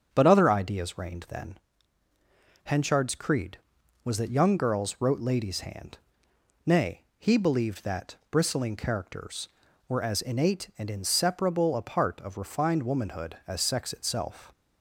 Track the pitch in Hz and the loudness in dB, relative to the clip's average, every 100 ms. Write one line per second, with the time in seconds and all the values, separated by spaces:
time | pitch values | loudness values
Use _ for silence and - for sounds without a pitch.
0 | _ - 147 196 160 104 95 98 87 - | _ 4 8 8 6 4 0 -4 -6 -8
1 | 87 87 - - 85 92 _ _ _ _ | -10 -10 -10 -12 -12 -16 _ _ _ _
2 | _ _ _ _ _ _ - 147 147 143 | _ _ _ _ _ _ 0 0 4 2
3 | 131 - - 139 87 - _ _ _ _ | 2 -4 0 0 0 -14 _ _ _ _
4 | 123 104 113 127 185 190 123 104 101 - | -4 -4 0 4 4 4 2 0 -2 0
5 | 131 139 120 127 104 - - - - - | 0 2 0 0 -2 -6 -8 -12 -16 -20
6 | _ _ _ _ _ _ - 170 95 - | _ _ _ _ _ _ 2 2 2 -6
7 | _ _ - 233 180 127 110 101 104 92 | _ _ 2 4 4 2 0 -4 -4 -6
8 | - - _ 151 165 139 120 104 - 107 | -6 -20 _ 0 0 -2 -4 -4 -4 -4
9 | - - - - - _ _ _ _ 127 | -6 -14 -12 -12 -14 _ _ _ _ -2
10 | 117 104 127 123 170 190 - - 107 101 | -2 -4 -2 0 2 0 -8 -10 -8 -6
11 | 95 - 180 185 190 170 170 120 - - | -2 0 0 0 -2 2 0 0 -2 0
12 | 113 - 98 98 95 - 156 165 120 139 | 0 -2 -10 -10 -6 -2 0 2 0 -2
13 | 98 - 82 - - 92 - 127 - - | -2 -6 -10 -10 -10 -4 -2 -2 -6 -8
14 | - 113 78 - - _ _ _ | -4 -4 -6 -10 -20 _ _ _